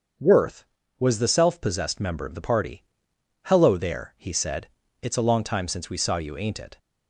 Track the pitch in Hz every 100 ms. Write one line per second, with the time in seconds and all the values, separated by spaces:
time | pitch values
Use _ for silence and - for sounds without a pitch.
0 | _ _ 139 170 82 - _ _ _ _
1 | 127 107 117 - 170 170 104 92 82 -
2 | 95 78 71 85 - 113 73 62 _ _
3 | _ _ _ _ - 190 160 90 87 62
4 | - _ - 82 82 73 - _ _ _
5 | 127 - 117 113 110 104 90 90 - 90
6 | - 87 76 73 107 - - - _ _